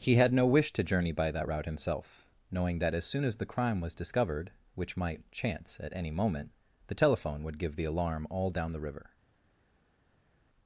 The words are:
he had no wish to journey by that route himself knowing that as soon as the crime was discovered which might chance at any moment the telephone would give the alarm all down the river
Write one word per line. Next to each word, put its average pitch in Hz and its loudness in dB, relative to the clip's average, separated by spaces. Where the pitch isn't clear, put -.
he 127 6
had 123 6
no 127 6
wish 147 4
to 104 0
journey 87 2
by 80 2
that 78 -2
route 76 -2
himself - -4
knowing 87 0
that 82 2
as 85 0
soon 143 -2
as 113 0
the 104 -4
crime 117 0
was 82 -4
discovered 85 0
which 90 -4
might 87 -4
chance - -6
at 76 -6
any 85 -4
moment 80 -2
the - -6
telephone 82 2
would 76 -8
give 78 -2
the 80 -2
alarm 80 -2
all 95 -2
down 82 -4
the 80 -6
river 73 -8